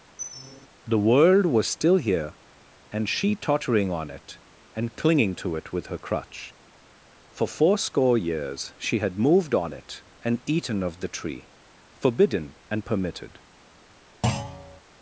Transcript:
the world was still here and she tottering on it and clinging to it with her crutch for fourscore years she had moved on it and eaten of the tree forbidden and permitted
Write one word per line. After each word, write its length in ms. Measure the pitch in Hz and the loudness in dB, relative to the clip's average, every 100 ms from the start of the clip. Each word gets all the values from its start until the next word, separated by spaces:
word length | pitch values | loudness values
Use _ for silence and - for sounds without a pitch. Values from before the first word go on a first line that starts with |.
| _ - - - - - - _ - | _ -14 -14 -14 -20 -20 -20 _ -2
the 120 | 110 | 2
world 480 | 104 127 170 196 180 | 4 6 6 6 4
was 200 | 117 - | 2 0
still 300 | - 160 185 | 0 2 2
here 380 | 113 90 76 - - - - - - | 2 0 -2 -12 -20 -20 -20 -20 -8
and 160 | 110 107 | -4 -4
she 280 | - - 104 | 0 0 0
tottering 540 | - 147 - 110 95 | 0 -2 2 2 2
on 200 | 85 76 | -2 -6
it 280 | 71 - - - - - - | -12 -16 -20 -20 -20 -12 -6
and 200 | 117 - | -6 0
clinging 380 | 160 160 104 90 | 2 2 2 -2
to 200 | 92 80 | -4 -4
it 160 | - | -4
with 140 | 90 - | -6 -6
her 100 | 90 | -10
crutch 580 | - 80 - - - - - - - - - - - | -4 -6 -6 -16 -18 -20 -20 -20 -20 -20 -20 -20 -20
for 180 | - 110 | -4 -4
fourscore 720 | - 160 202 - - 131 120 | 2 4 4 0 2 4 2
years 560 | 82 80 69 69 - - | 0 -4 -4 -8 -12 -8
she 220 | - 110 | -4 -2
had 200 | 98 92 | -2 0
moved 360 | 123 180 160 | 4 4 4
on 180 | 113 82 | -2 -2
it 300 | 69 - - - - | -8 -14 -18 -18 -8
and 200 | 117 120 | -4 -2
eaten 380 | - 160 - 104 | 0 -2 0 -2
of 180 | 90 87 | -4 -4
the 80 | 92 | -8
tree 400 | - 85 65 - _ _ - - | -6 -8 -8 -14 _ _ -20 -20
forbidden 640 | - 135 120 196 104 76 - _ | -2 0 4 2 2 -4 -14 _
and 140 | 107 | -6
permitted 560 | - 101 90 - 57 - - _ - - _ - _ - - - - - - - _ _ | -2 -2 -2 -6 -16 -18 -20 _ -20 -20 _ -20 _ -2 -2 -2 -8 -14 -18 -20 _ _